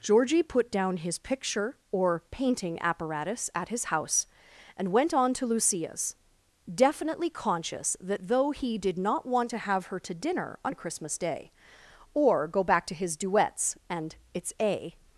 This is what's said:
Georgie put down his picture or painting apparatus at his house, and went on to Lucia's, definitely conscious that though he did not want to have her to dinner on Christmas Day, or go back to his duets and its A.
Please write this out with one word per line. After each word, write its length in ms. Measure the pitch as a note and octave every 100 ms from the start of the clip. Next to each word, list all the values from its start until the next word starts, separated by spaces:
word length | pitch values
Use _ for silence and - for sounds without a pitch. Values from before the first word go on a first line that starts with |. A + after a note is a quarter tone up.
Georgie 420 | - G#3+ B3+ E4
put 280 | E4 B3 A#3
down 260 | G3+ F#3+ F#3
his 220 | E3+ E3
picture 580 | - C4 - A3 G#3+ - _
or 320 | F#3+ F#3 E3+ _
painting 500 | - C4 B3 F3+ E3
apparatus 680 | E3+ E3+ D#3+ D#3 D#3 A#3+ -
at 160 | E3+ F3+
his 160 | A#3
house, 400 | - D#3+ C#3 - - _ - - -
and 160 | - F#3
went 220 | G#3 D#4+
on 200 | D4+ B3+
to 100 | B3+
Lucia's, 720 | A#3+ A3+ - F#3 D#3+ - - - _ _ _ _ -
definitely 560 | E3+ C4 - D#4 D#4+ E4
conscious 680 | - A3 F3 - - - -
that 260 | F#3 G3+ F3+
though 220 | B3 C#4+
he 260 | C#4 B3+
did 220 | A3 F#3+ F3
not 300 | G3 C#4+ -
want 240 | B3 A#3+
to 100 | A3+
have 280 | F#3+ F#3+ F3+
her 120 | F#3
to 160 | -
dinner 440 | E3+ C4+ F4+ D#3 -
on 100 | C4
Christmas 420 | - - - D3+ -
Day, 340 | E3+ C#3 - _ - - - - -
or 340 | D4 C#4+ D#3+ D#3
go 160 | G3
back 260 | F#3 F3 -
to 80 |
his 220 | E3 F#3 D#3
duets 600 | F#3+ G#3 E3 - - - _
and 280 | E3+ D#3+ - _
its 180 | F3+ - -
A. 360 | A3 C#3 D#3+ - _